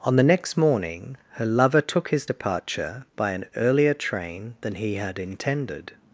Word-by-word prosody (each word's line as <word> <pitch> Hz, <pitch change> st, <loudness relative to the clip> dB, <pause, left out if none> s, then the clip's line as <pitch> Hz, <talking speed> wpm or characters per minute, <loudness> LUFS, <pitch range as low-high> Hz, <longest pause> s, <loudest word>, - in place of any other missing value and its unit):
On 130 Hz, -, +2 dB
the 130 Hz, -, +7 dB
next 175 Hz, +7 st, +4 dB
morning 125 Hz, -, +1 dB, 0.2 s
her 115 Hz, -, -4 dB
lover 130 Hz, +6 st, +5 dB
took 170 Hz, +3 st, -1 dB
his 150 Hz, -2 st, 0 dB
departure 125 Hz, +3 st, -4 dB
by 105 Hz, -2 st, 0 dB
an 95 Hz, 0 st, -6 dB
earlier 145 Hz, +5 st, +4 dB
train 100 Hz, -3 st, -6 dB
than 105 Hz, -3 st, -5 dB
he 105 Hz, 0 st, -4 dB
had 100 Hz, -1 st, -5 dB
intended. 130 Hz, +9 st, -5 dB
120 Hz, 165 wpm, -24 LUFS, 100-140 Hz, 0.2 s, the